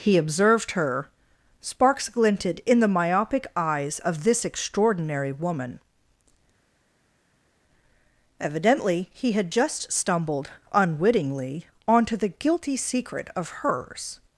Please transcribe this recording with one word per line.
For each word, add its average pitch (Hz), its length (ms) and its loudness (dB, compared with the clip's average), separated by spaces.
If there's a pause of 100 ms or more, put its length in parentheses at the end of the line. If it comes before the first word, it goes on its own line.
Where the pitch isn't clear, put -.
He 202 160 4
observed 185 540 2
her; 139 400 -2 (480)
sparks - 480 0
glinted 208 560 0
in 240 160 6
the 226 80 6
myopic 190 680 0
eyes 151 460 -2
of 156 240 -4
this 226 220 2
extraordinary 156 880 -2
woman. 143 460 -6 (2500)
Evidently 180 760 0
he 247 200 -2
had 185 180 -2
just 254 420 -2
stumbled, 156 600 -2 (200)
unwittingly, 165 960 0 (200)
onto 226 280 4
the 214 140 -2
guilty 294 480 -2
secret - 580 -6
of 175 140 -6
hers. - 720 -6 (160)